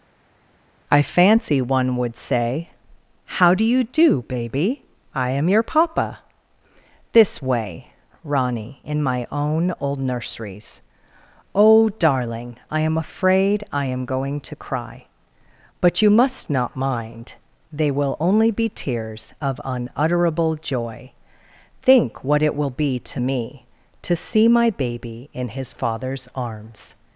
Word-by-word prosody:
I 145 Hz, 0 st, +5 dB
fancy 180 Hz, -5 st, +4 dB
one 130 Hz, 0 st, 0 dB
would 120 Hz, -2 st, -3 dB
say: 120 Hz, +8 st, +1 dB, 0.6 s
'How 175 Hz, 0 st, +4 dB
do 220 Hz, +4 st, +1 dB
you 250 Hz, +3 st, +3 dB
do, 255 Hz, -, +3 dB
baby? 130 Hz, -, -3 dB, 0.3 s
I 130 Hz, -3 st, -1 dB
am 140 Hz, +6 st, 0 dB
your 215 Hz, +4 st, +4 dB
papa!'... 320 Hz, +6 st, 0 dB, 0.9 s
This 220 Hz, -10 st, +5 dB
way, 115 Hz, -9 st, -3 dB, 0.4 s
Ronnie, 130 Hz, -4 st, -3 dB
in 150 Hz, 0 st, -2 dB
my 125 Hz, -3 st, -2 dB
own 155 Hz, +5 st, -1 dB
old 140 Hz, 0 st, -3 dB
nurseries. 115 Hz, -5 st, -5 dB, 0.7 s
Oh, 220 Hz, +2 st, +6 dB
darling, 120 Hz, -, -1 dB
I 155 Hz, 0 st, 0 dB
am 160 Hz, +1 st, 0 dB
afraid 190 Hz, +5 st, +1 dB
I 140 Hz, -1 st, -1 dB
am 130 Hz, 0 st, -4 dB
going 135 Hz, +2 st, -3 dB
to -, -, -8 dB
cry! -, -, -8 dB, 0.7 s
But 175 Hz, +4 st, +4 dB
you 210 Hz, -, +6 dB
must 250 Hz, +5 st, +3 dB
not 130 Hz, -3 st, -2 dB
mind. 115 Hz, -3 st, -5 dB, 0.4 s
They 150 Hz, -1 st, 0 dB
will 140 Hz, 0 st, -1 dB
only 215 Hz, +7 st, +3 dB
be 225 Hz, +1 st, -1 dB
tears 110 Hz, -, -4 dB
of 135 Hz, -3 st, -3 dB
unutterable 160 Hz, +6 st, 0 dB
joy. 125 Hz, -4 st, -6 dB, 0.7 s
Think 255 Hz, -, +4 dB
what 150 Hz, +2 st, +1 dB
it 150 Hz, -, +2 dB
will 145 Hz, -1 st, -2 dB
be 130 Hz, -1 st, -2 dB
to 125 Hz, -, -3 dB
me, 125 Hz, 0 st, -4 dB, 0.4 s
to 175 Hz, -, 0 dB
see 215 Hz, +6 st, +5 dB
my 235 Hz, -1 st, +4 dB
baby 120 Hz, -, -6 dB
in 125 Hz, -2 st, -6 dB
his 130 Hz, +2 st, -5 dB
father's 125 Hz, +3 st, -4 dB
arms!" 110 Hz, -3 st, -7 dB
140 Hz, 135 wpm, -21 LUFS, 125-175 Hz, 0.9 s, Oh